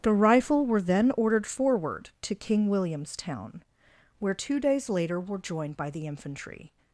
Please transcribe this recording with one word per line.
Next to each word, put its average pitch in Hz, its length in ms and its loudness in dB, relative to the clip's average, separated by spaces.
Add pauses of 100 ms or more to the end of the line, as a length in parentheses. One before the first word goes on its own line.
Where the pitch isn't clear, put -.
The 214 100 4
rifle 247 520 6
were 220 160 2
then 190 300 4
ordered 220 340 2
forward 196 640 -2 (140)
to - 100 -6
King 208 360 0
Williamstown, 156 920 -6 (540)
where 196 160 -2
two 285 260 -4
days 277 300 0
later 175 300 0
were 196 180 -8
joined 156 400 -8
by 147 140 -6
the 151 180 -8
infantry. - 640 -12 (220)